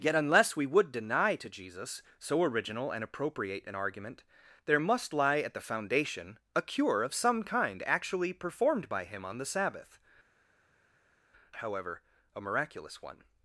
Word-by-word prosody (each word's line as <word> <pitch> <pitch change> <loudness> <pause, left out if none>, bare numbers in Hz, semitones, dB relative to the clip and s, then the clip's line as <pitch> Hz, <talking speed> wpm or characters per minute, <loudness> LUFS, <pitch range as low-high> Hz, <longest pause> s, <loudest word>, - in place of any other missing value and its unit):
Yet, 155 +1 +3
unless 160 +9 +7
we 145 - 0
would 150 +3 +4
deny 115 -3 +2
to - - -11
Jesus 95 -2 -10 0.2
so 155 +5 +1
original 120 -3 -1
and 115 - -4
appropriate 110 -6 -5
an 105 - -9
argument, 95 -1 -6 0.4
there 150 -1 +5
must 240 +9 +1
lie 145 0 +4
at - - -4
the - - -8
foundation 110 - -2 0.2
a 160 - +4
cure 285 +9 +1
of - - -3
some 240 -1 +3
kind 230 +4 -1
actually 180 -2 0
performed 195 - 0
by 95 -2 -3
him 95 +1 -11
on 95 - -9
the 135 - -6
sabbath; 195 +8 -3 1.6
however, - - -7 0.3
a - - -8
miraculous - - -4
one. - - -15
145 Hz, 155 wpm, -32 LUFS, 105-180 Hz, 1.6 s, unless